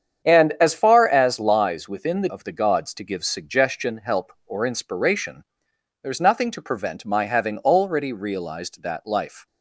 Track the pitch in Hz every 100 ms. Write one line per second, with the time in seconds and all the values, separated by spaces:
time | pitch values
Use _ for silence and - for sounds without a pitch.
0 | _ _ 156 165 156 - 160 - 214 233
1 | 226 139 127 - 107 107 98 82 - 98
2 | 160 185 190 98 - 85 107 90 80 -
3 | 95 92 - - 76 127 131 - 123 110
4 | 110 98 - _ _ 101 123 117 - 92
5 | 139 202 - 69 _ _ _ _ _ _
6 | 135 131 180 233 240 - - 113 95 80
7 | 110 104 104 120 104 104 131 180 196 156
8 | 143 107 104 95 85 82 87 - 85 80
9 | 107 104 78 - _ _